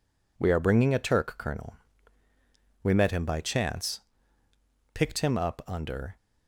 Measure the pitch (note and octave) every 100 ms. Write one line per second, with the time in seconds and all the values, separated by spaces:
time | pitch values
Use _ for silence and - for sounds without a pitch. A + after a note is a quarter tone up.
0 | _ _ _ _ F2+ E2+ F2+ A2 C3 C3
1 | - A2 - - D2+ C#2+ - - _ _
2 | _ _ _ _ _ _ _ _ G2 G2
3 | G2 F2+ E2 D#2+ - C3 F2+ - - -
4 | _ _ _ _ _ _ _ _ _ -
5 | D#3 - D3+ A2+ F2 - - F2+ D#2+ C2
6 | C2+ - _ _